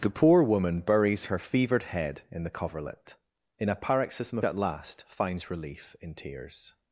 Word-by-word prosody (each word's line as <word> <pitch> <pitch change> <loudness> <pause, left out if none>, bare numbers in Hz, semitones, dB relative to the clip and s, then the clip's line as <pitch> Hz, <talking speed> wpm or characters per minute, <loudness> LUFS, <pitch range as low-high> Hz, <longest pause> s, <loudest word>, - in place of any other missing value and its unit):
The 105 - +2
poor 160 - +7
woman 95 - +2
buries 105 +2 +3
her 95 - -2
fevered 125 +4 +1
head 75 -5 -5
in 85 - -8
the 85 - -5
coverlet 80 -3 -9 0.4
in 105 - -2
a 100 - +1
paroxysm 125 0 0
of - - 0
at - - -1
last 100 -6 -4
finds 90 -2 -4
relief 80 -5 -10
in 80 -2 -13
tears. - - -10
100 Hz, 175 wpm, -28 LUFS, 85-115 Hz, 0.4 s, poor